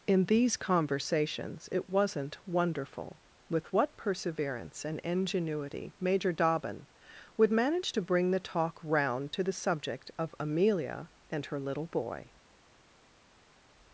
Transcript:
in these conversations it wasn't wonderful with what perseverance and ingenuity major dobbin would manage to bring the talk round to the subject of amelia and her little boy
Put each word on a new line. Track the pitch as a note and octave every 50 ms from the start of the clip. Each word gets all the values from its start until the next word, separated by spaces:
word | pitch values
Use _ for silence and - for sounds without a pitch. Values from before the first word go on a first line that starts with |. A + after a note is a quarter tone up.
| _
in | - G3 F#3+ F#3
these | E3 G#3+ A3+ B3 A#3+ -
conversations | - - - F#3 E3+ D#3 C#3+ C#3 C#3+ - - F3 D#3 D3+ D#3 - - - G#2+ B2+ D#3 - -
it | - F#3 - -
wasn't | F#3 G3 G3+ G3 - D3+ C#3 C#3+ - - -
wonderful | F#3+ E3+ F3 F3 F3 D#3+ C#3+ C3+ - - - - - - - _ - _ _ _ _
with | E3 D#3+ - - -
what | G3 C#4 D4+ -
perseverance | - - G#3+ F#3 - - F3+ D#3 D#3 D3 C#3 C3 A#2 E2+ D3+ - - -
and | D3+ D#3+ -
ingenuity | - E3+ F3 F#3 F#3+ F3+ - F3+ E3+ D#3+ D3+ D3+ C#3+ C#3+ - - - D#3 - _
major | F3+ F3+ F#3+ F#3+ F#3+ F#3+
dobbin | E3+ - E3+ E3 E3 D#3+ - A2+ - - C3+ _ _ _ - - - - - - -
would | - A3 G3+
manage | A3 A3+ A#3+ C#4 E4 F4+ F4+ -
to | - A3+
bring | F3 - F3+ F3 F3+ F#3
the | F#3 F#3+
talk | F#3 - - F3 D#3+ E3 - - -
round | D3+ D3+ D3+ C#3+ C3+ A#2+ C3 C#3+ D3
to | - - F#3
the | F#3+
subject | F#3 - - G3+ F3 D3+ - C#3 A#2 C3 - - -
of | - E3 D3+ - -
amelia | D3+ D3+ D3+ E3 F#3+ A3 G#3 F3 C3+ A#2+ A#2 - D3+ - - - _ _
and | E3 D3+ C#3
her | - D3+ C#3+
little | C#3 C#3 C3+ D3 D#3+
boy | E3+ - D#3 A2+ G#2+ F#2+ C2+ - - - - _ _ - _ _ _ - _ _ _ _ _ _ _ _ _ _ _ _ _ _ _ _ - _ - _ - - -